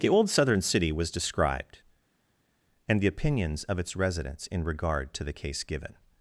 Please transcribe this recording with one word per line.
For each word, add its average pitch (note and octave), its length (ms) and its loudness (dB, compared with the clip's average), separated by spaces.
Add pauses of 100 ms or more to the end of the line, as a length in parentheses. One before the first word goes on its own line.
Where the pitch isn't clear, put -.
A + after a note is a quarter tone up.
The A2+ 80 2
old G#3 220 4
Southern B2+ 300 4
city F2 300 2
was E2 200 -2
described, - 720 -2 (1040)
and G#2+ 120 4
the G2+ 60 4
opinions F#2+ 580 0
of F#2 140 -2
its - 160 -6
residents E2+ 540 -2
in F2 160 -2
regard D#2 480 -2
to - 100 -8
the D2 100 -6
case - 300 -8
given. - 320 -8 (260)